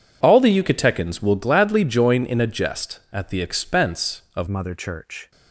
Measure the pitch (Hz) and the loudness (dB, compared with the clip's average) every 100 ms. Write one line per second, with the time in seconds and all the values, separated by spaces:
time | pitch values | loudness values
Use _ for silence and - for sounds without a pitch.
0 | _ _ 139 240 254 196 185 135 127 104 | _ _ 4 6 6 2 0 2 2 0
1 | 85 85 101 98 113 160 208 214 160 117 | -6 -2 0 0 2 2 2 2 2 2
2 | 120 123 123 117 117 - 82 - - - | 4 2 0 -2 -2 -2 -4 -4 -12 -16
3 | _ 101 - 95 87 - - 180 127 85 | _ -10 -6 -6 -4 -6 -2 0 0 -2
4 | - - _ - 87 98 90 87 - 80 | -8 -8 _ -8 -4 -6 -6 -8 -10 -10
5 | - - - _ _ | -12 -18 -18 _ _